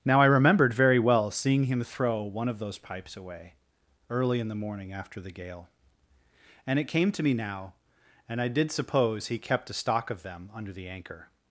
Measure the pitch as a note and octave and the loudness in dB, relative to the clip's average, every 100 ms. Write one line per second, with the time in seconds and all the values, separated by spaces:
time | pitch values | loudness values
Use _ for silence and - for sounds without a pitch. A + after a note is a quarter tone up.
0 | C3+ C3+ C#3 C#3 C#3+ G3+ C3 A2+ C3 B2+ | 4 6 8 8 6 6 4 6 6 6
1 | A#2 A#2+ G#2+ - C3+ C3+ C3 B2 A#2 - | 6 4 2 -2 0 2 2 -2 -4 -2
2 | B2 A2 G#2 G2+ A#2+ G#2+ G#2 G2 - F#2 | -2 -2 -4 -4 -4 -4 -8 -10 -12 -12
3 | F2+ - F#2 E2+ F2 _ _ _ _ _ | -12 -16 -14 -14 -16 _ _ _ _ _
4 | _ A#2+ B2+ B2 A2 G#2+ G#2 G2+ F#2+ F#2+ | _ -2 0 0 -2 -6 -6 -8 -10 -10
5 | F#2+ - F#2 F2+ F2+ F2 F2 _ _ _ | -10 -12 -12 -12 -12 -14 -18 _ _ _
6 | _ _ _ _ _ _ - C3+ D3+ D#3+ | _ _ _ _ _ _ -2 -2 0 0
7 | F#3+ G3 D3+ A#2 G#2+ G2 F#2+ _ _ _ | 0 0 0 0 -4 -8 -12 _ _ _
8 | _ _ - A#2 B2 B2 D#3 - C#3+ C#3+ | _ _ -8 -4 -2 0 -2 -2 0 2
9 | A#2 G#2+ - A#2 - B2 - - - A#2 | 2 0 -6 -8 0 -2 -2 -6 0 -2
10 | - G2 F#2 F2 F#2+ A2 G2+ F#2+ F#2 F#2 | -2 -10 -10 -14 -14 -12 -10 -10 -12 -12
11 | - E2 E2+ _ _ | -14 -16 -18 _ _